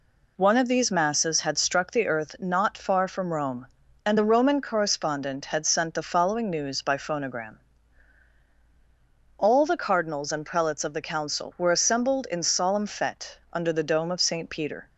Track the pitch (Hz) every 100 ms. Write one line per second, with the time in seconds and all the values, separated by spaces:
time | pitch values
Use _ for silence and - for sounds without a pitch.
0 | _ _ _ - 190 233 247 254 240 185
1 | 151 147 165 160 156 147 - 180 180 247
2 | - 156 156 - 180 180 214 - - 190
3 | 185 - 180 160 139 123 127 _ _ _
4 | 208 214 214 233 262 285 - 220 208 -
5 | 160 143 139 135 - 156 156 - 165 165
6 | - 175 180 220 220 160 139 135 - 139
7 | - 151 135 123 110 - _ _ _ _
8 | _ _ _ _ _ _ _ _ _ _
9 | _ _ _ - 202 254 302 349 - 185
10 | 160 147 147 156 151 170 160 147 160 151
11 | - 160 151 - - - 175 170 165 233
12 | 247 269 - 175 160 - 180 208 208 -
13 | 135 - - - _ 170 165 160 156 156
14 | 170 180 - 165 - - 147 87 -